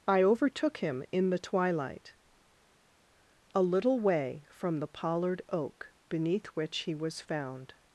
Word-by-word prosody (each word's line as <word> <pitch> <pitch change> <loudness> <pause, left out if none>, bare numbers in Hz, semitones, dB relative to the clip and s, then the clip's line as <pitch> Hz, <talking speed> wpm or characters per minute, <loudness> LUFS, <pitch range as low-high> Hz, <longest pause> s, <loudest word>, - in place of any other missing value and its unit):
I 190 -1 +7
overtook 275 +8 +4
him 145 -7 -3
in 185 +1 +3
the 180 -1 +1
twilight, 180 -9 -1 1.4
a 195 - +5
little 190 +8 +4
way 155 - +1
from 170 -5 -3
the 150 - -4
pollard 170 +2 -1
oak 170 -8 -5 0.2
beneath 170 +4 0
which 155 0 -3
he 170 - -3
was 160 +1 -4
found. 130 -4 -6
175 Hz, 135 wpm, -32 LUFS, 155-190 Hz, 1.4 s, I